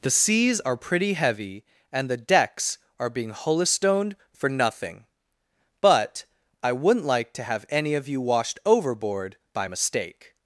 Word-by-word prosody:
"The 130 - -1
seas 225 - +5
are 130 -1 -2
pretty 190 +9 0
heavy 105 - -2 0.3
and 130 0 -3
the 125 - -2
decks 115 -1 +2 0.2
are 120 - -2
being 120 -2 -6
holystoned 195 - +1 0.2
for 140 - -2
nothing, 130 -4 -2 0.7
but - - +4 0.4
I 125 - +2
wouldn't 170 - +2
like 120 -3 -1
to 125 - -9
have 110 -3 -5
any 150 0 0
of 145 -2 -3
you 135 -2 -4
washed 120 -2 -1
overboard 110 - 0 0.2
by - - -3
mistake." - - -3
130 Hz, 150 wpm, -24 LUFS, 115-175 Hz, 0.7 s, seas